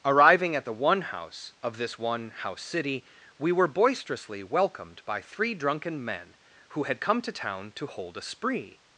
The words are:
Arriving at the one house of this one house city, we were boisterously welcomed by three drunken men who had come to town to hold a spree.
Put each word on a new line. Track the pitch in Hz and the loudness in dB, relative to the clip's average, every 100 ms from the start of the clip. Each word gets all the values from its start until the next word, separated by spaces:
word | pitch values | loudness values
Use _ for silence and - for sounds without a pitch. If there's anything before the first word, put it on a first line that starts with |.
Arriving | 139 139 147 180 175 | 6 10 10 10 4
at | 147 | -2
the | 123 | -4
one | 110 143 190 | 0 2 2
house | 156 90 82 - - _ | 0 -10 -12 -14 -18 _
of | 120 113 | -8 -6
this | 117 - | -8 -4
one | 117 117 113 | -4 -4 -6
house | - 104 90 | -8 -8 -8
city, | - 170 143 131 - - - - | -6 -4 -4 -6 -10 -20 -20 -4
we | 156 | 0
were | 175 175 | 4 2
boisterously | 151 240 254 - 135 - 101 | 4 2 2 -6 -8 -6 -10
welcomed | 95 160 196 - 85 85 | -2 0 0 -2 -16 -14
by | - 104 | -8 -8
three | - - 226 | -8 -4 -4
drunken | 196 143 151 170 156 | -2 -2 -2 -4 -6
men | 117 92 87 _ _ - _ | -6 -8 -12 _ _ -20 _
who | 156 | -6
had | 139 123 | -4 -2
come | - 233 | 0 0
to | 233 | -2
town | - 107 95 104 | -6 -6 -6 -10
to | - | -10
hold | 147 - 90 | -10 -8 -10
a | 87 | -10
spree. | - - 240 240 98 - _ | -12 -6 -4 -4 -8 -18 _